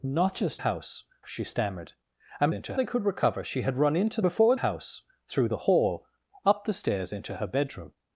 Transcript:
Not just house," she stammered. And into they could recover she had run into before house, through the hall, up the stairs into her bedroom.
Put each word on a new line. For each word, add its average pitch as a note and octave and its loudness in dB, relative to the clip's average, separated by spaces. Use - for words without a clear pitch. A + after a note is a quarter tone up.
Not D#3 2
just - -2
house," - -2
she - -6
stammered. F#2+ -2
And D3+ 4
into - -6
they B3+ 0
could A3+ -2
recover B2+ 0
she - -4
had B2+ 0
run D3 2
into G#3+ 0
before A3 4
house, - -4
through A#2+ 2
the G#2 0
hall, A#2+ 2
up G#3 4
the G#3+ 0
stairs F#2+ 0
into G2 -8
her G#2+ -4
bedroom. A2 -4